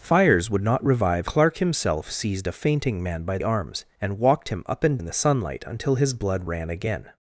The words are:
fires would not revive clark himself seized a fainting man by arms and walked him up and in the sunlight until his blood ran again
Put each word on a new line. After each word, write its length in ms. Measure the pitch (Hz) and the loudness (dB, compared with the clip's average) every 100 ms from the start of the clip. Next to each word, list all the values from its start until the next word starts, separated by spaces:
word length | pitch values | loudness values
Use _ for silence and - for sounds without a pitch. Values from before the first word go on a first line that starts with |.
fires 480 | - 175 190 90 104 | 4 4 6 4 4
would 140 | 98 | 0
not 200 | 104 123 | 0 0
revive 460 | 139 123 95 87 - | 2 2 2 0 0
clark 320 | 151 160 - | 2 2 2
himself 520 | 180 160 95 78 - | -2 0 0 -2 -4
seized 380 | - 107 95 92 | -6 -4 -2 -6
a 40 | |
fainting 520 | - 151 147 139 95 | -2 0 0 0 -2
man 200 | 90 82 | -4 -4
by 140 | 85 95 | -4 -2
arms 420 | 104 110 71 - - _ | 0 0 -2 -10 -14 _
and 180 | 98 101 | -4 2
walked 300 | 123 147 - | 2 2 0
him 140 | 92 - | -6 -4
up 180 | - | 0
and 140 | 156 131 | 0 0
in 80 | |
the 80 | 82 | -4
sunlight 500 | - 147 135 80 65 | 0 0 2 -2 -6
until 300 | - 110 139 | -10 -6 -2
his 180 | 127 139 | 2 0
blood 360 | 123 98 95 87 | 0 -2 -2 -2
ran 220 | 85 82 | -4 -4
again 360 | 85 110 85 55 _ _ | -4 -4 -6 -10 _ _